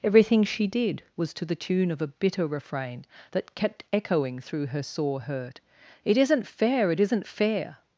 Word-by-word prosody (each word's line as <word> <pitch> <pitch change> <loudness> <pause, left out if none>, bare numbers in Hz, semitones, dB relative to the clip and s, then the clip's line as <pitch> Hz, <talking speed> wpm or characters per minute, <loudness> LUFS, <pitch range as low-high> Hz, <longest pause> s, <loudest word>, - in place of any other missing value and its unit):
Everything 220 +1 +7
she 210 +1 0
did 220 -2 -1
was 165 -2 -3
to 175 - -6
the 170 0 -2
tune 185 +2 0
of 160 -1 -5
a 155 - 0
bitter 180 +4 0
refrain 135 -4 -6 0.3
that 185 - -4
kept 215 +1 -3
echoing 150 -11 0
through 145 +3 -5
her 145 +1 -4
sore 140 -2 -3
hurt: 130 -2 -7 0.4
"It 205 - +4
isn't 270 -4 +4
fair! 225 -3 +2
It 165 - 0
isn't 205 0 +2
fair!" 210 -1 -1
180 Hz, 180 wpm, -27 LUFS, 145-210 Hz, 0.4 s, Everything